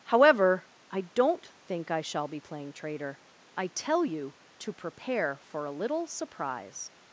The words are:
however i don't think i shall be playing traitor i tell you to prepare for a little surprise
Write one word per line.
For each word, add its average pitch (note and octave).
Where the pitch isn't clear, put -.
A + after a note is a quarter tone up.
however A3+
i F#3+
don't B3
think E3+
i D#3+
shall D3+
be D3+
playing C#3+
traitor D3
i F#3
tell D#4+
you D#3
to -
prepare E3
for D3
a C#3+
little C#4
surprise C3